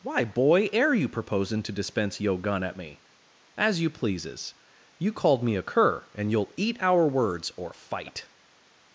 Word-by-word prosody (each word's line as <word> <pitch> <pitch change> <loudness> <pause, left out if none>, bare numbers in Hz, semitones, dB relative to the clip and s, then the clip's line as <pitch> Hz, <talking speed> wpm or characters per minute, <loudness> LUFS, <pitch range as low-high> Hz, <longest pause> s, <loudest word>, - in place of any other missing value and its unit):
"Why, 125 - -1
boy, 145 - +4
air 270 +6 +4
you 225 - +2
proposin' 110 -1 -3
to 110 - -7
dispense 100 0 -3
yo' 100 -3 0
gun 100 0 -2
at 95 - -5
me?" 80 -7 -14 0.5
"As 210 -5 +2
you 165 -2 +1
pleases! 105 - -5 0.4
You 205 +6 -1
called 135 - +3
me 115 -3 +1
a 95 - -1
cur - - +2
and 105 +1 -3
you'll 105 -3 0
eat 220 +3 -2
our 180 -3 +5
words 125 - 0
or - - -9
fight!" - - -10
115 Hz, 175 wpm, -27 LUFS, -, 0.5 s, our